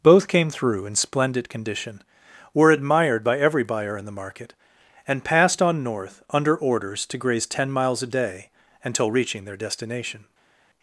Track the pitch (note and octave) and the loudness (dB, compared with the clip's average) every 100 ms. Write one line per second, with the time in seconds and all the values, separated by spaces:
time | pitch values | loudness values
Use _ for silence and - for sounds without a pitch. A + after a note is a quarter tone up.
0 | D#3 F#3+ G3 F3 D#3+ - C3 G2+ G2+ G#2 | 10 8 6 0 0 -2 -2 -2 -4 -4
1 | - C#3 C3 B2+ A#2+ A#2 A2 G2+ A#2 G2+ | -4 -2 -2 -2 -6 -10 -8 -8 -10 -14
2 | _ _ _ - - D3 D#3+ D3+ C#3 D#3 | _ _ _ -20 -4 4 6 6 2 2
3 | E3 A2+ A2 C3+ D3 D3+ G#2+ A2 G#2 G#2 | 2 0 0 2 2 2 -2 -4 -6 -8
4 | G#2 G2 G2 - A#2+ _ _ _ _ _ | -10 -12 -14 -14 -20 _ _ _ _ _
5 | - C3+ - E3 F3+ - F3 E3 B2 G#2 | -8 -6 0 4 4 4 0 0 -4 -6
6 | F#2+ - - D3 D3 E3 C3+ A#2 G2 G2+ | -10 -14 -4 0 0 0 0 0 -2 -10
7 | - B2+ B2+ A#2 - - C3+ C3+ C3 A#2+ | -8 -4 -2 -2 -2 -4 -2 0 -2 -2
8 | B2 C3 A#2 F#2 - _ _ _ C3 A2+ | -4 -4 -4 -6 -20 _ _ _ -8 -2
9 | A2+ B2 A#2 G#2+ F#2+ G2 G#2 - A2 B2 | 0 0 -2 -6 -12 -10 -8 -8 -8 -10
10 | A2+ A2 G2+ _ _ _ _ _ | -10 -14 _ _ _ _ _ _